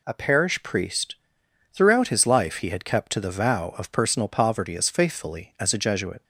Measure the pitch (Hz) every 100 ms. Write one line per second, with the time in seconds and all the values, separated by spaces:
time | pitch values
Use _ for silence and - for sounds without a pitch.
0 | - - - 143 175 - - 98 92 -
1 | - - _ _ _ _ _ - 196 240
2 | 247 110 117 123 82 - 92 90 - 113
3 | - 110 95 95 113 110 87 - 90 -
4 | 113 - 104 - 113 107 90 85 - -
5 | 175 - - 82 87 _ 92 104 110 98
6 | 95 82